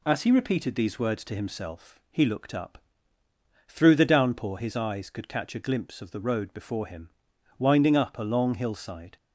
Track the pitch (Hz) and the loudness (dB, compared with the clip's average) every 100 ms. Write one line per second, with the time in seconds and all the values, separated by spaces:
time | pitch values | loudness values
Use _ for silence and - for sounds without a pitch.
0 | 156 151 233 254 247 180 180 - 110 - | 0 0 4 4 4 -2 0 -2 -2 0
1 | 113 107 - 101 101 - 87 85 - _ | -2 -2 -6 -6 -6 -8 -10 -12 -18 _
2 | _ - 135 104 - 95 87 - _ _ | _ 0 0 0 -8 -10 -10 -16 _ _
3 | _ _ _ _ _ _ _ - 165 151 | _ _ _ _ _ _ _ 4 6 6
4 | 156 151 127 117 104 95 117 117 113 101 | 6 4 4 -2 -6 -6 -6 -4 -4 -6
5 | 95 - - 120 - 110 131 127 - - | -8 -12 -8 -8 -8 -10 -4 -4 -6 -14
6 | - 104 110 117 98 104 - 113 104 87 | -12 -8 -4 -4 -4 -12 -8 -8 -6 -12
7 | 82 _ _ _ _ _ 131 143 147 147 | -16 _ _ _ _ _ 4 6 6 4
8 | 139 - 107 120 123 104 117 107 - 85 | 2 -4 -2 0 0 -2 -4 -6 -10 -14
9 | 85 - _ | -16 -20 _